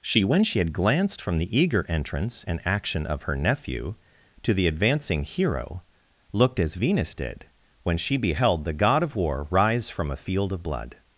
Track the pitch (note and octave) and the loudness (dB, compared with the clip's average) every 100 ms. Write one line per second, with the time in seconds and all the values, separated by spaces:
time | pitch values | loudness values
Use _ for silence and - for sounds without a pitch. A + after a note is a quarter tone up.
0 | - - G2 E3 G#3+ G#2+ E2 D#2+ F#2+ D3 | 2 2 4 4 2 2 0 2 2 2
1 | G3 - - E2 E2+ A#2+ F3 A2 - D#2+ | 0 -2 -2 0 0 2 2 0 0 -2
2 | C#2 D2 G#2 - - E2 F2 G2+ - E2 | -2 -4 -4 -4 -4 -4 -2 -2 -2 -4
3 | D2+ D2 - C#2 D#2+ C#3 - A#1+ C2 G#2+ | -4 -4 -4 0 0 0 -4 -6 -6 -10
4 | _ _ _ - - G2+ E2+ D#2 G#2+ D3 | _ _ _ -6 0 2 2 2 2 2
5 | - D#2 C#2+ - F3+ C#2 - F2+ - _ | 0 -2 -2 0 0 0 -6 -12 -14 _
6 | _ _ _ G2+ B2+ - D#2+ F2 B2+ F#3+ | _ _ _ 2 2 4 -2 0 0 0
7 | E2+ - B1 - - _ _ _ - E2 | -2 -4 -8 -8 -18 _ _ _ -2 -2
8 | - C3+ G#2+ D2+ A#2+ E2+ D#2 D2+ G2+ C#3+ | 0 0 0 2 2 2 -2 0 2 2
9 | E3 A#2 E2 C#2 D2 F#2+ G#2+ A#2+ - - | 0 0 0 -2 0 2 4 2 -2 -4
10 | D2+ C#2 - F#2+ G2 F#2 E2+ C2 A#1+ - | -4 -4 -2 0 0 -2 -4 -6 -8 -16
11 | _ | _